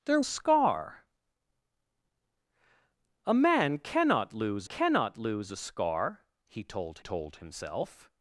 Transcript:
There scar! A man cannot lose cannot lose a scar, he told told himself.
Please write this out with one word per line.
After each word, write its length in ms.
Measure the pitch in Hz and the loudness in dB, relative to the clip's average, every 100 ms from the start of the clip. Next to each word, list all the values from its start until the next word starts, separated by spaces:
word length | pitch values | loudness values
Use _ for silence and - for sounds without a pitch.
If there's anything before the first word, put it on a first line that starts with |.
There 160 | - 294 | 2 2
scar! 840 | 262 - - 311 240 80 73 - _ _ _ _ _ _ _ _ _ _ _ _ _ _ _ _ _ _ _ _ _ _ | 2 -2 4 4 4 2 -6 -14 _ _ _ _ _ _ _ _ _ _ _ _ _ _ _ _ _ _ _ _ _ _
A 80 | - | 0
man 460 | 240 330 320 147 147 | 4 4 4 2 -2
cannot 540 | - 320 320 143 98 | -2 0 4 2 0
lose 340 | 110 107 101 | -2 -2 -2
cannot 520 | 92 - 339 262 110 - | -6 -2 0 2 0 -4
lose 340 | 113 107 101 | -4 -4 -6
a 80 | 98 | -10
scar, 680 | - - 87 80 127 208 _ _ _ | -10 -4 -2 0 -4 -6 _ _ _
he 140 | 113 | -14
told 360 | 101 101 82 82 | -10 -8 -8 -10
told 380 | - 90 78 - | -8 -8 -8 -14
himself. 720 | 85 - 78 87 185 - - _ | -18 -14 -10 -8 -8 -12 -20 _